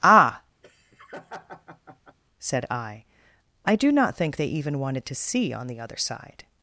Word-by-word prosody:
'Ah,' - - +9 2.0
said - - -3
I, 110 -2 -7 0.6
'I 205 +2 +5
do 280 +6 +4
not 275 -4 +3
think 160 -5 -2
they 150 - -1
even 150 -2 -4
wanted 135 -2 -4
to 135 - -8
see 245 - -1
on 125 0 -9
the 120 -2 -11
other 115 - -13
side. - - -5
140 Hz, 145 wpm, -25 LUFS, 125-195 Hz, 2.0 s, Ah